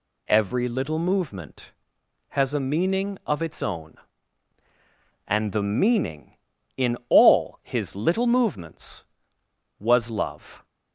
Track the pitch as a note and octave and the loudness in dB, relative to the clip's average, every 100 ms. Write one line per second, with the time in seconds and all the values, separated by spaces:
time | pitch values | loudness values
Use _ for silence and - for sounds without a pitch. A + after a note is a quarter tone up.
0 | _ _ - G#2+ G2+ B2 B2 A#2+ C3+ D#3+ | _ _ 2 2 2 -2 -2 -2 -2 -2
1 | F3 G3 E3 F#2+ D2 - - _ _ _ | 0 0 -2 -8 -10 -14 -20 _ _ _
2 | _ _ _ - C3+ C#3+ C3 D3+ F#3 F#3+ | _ _ _ -2 -2 -2 -2 -2 0 -2
3 | G3+ G3 - D3 D#3+ - B2 E2+ D#2 - | -4 -8 -4 -4 -4 -4 -4 -4 -8 -20
4 | _ _ _ _ _ _ _ _ _ _ | _ _ _ _ _ _ _ _ _ _
5 | _ _ - G#2+ G#2+ G#2 G2+ A2 G#3 A#3 | _ _ -2 0 0 0 0 2 2 2
6 | G2+ D2+ C2 _ _ _ _ - B2 A#2+ | -2 -6 -18 _ _ _ _ -2 -2 -2
7 | _ F#3 A#3+ G#2+ D#2 - - B2 G2 G2 | _ 6 8 6 0 -14 -4 -4 -2 -2
8 | A#2+ G3 A#3+ B3 A#3 G#2+ E2 - - - | -2 0 0 2 0 -2 -12 -12 -18 -18
9 | _ _ _ _ _ _ _ _ G#2+ A#2+ | _ _ _ _ _ _ _ _ 2 2
10 | A#2 G#2+ D#2 D2+ - - _ _ _ | 2 -4 -4 -6 -18 -20 _ _ _